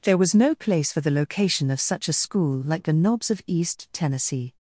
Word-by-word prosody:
There 195 -3 +4
was 185 -2 +3
no 260 +9 +5
place 170 - 0
for 160 - -3
the 155 - 0
location 150 +1 0
of 135 0 -2
such 185 +2 -1
a 160 - 0
school 145 -5 0
like 160 +4 -3
the 155 - 0
Knobs 220 +9 +2
of 215 -4 -2
East 170 -1 -3
Tennessee. 130 -4 -3
165 Hz, 215 wpm, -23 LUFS, 145-195 Hz, -, no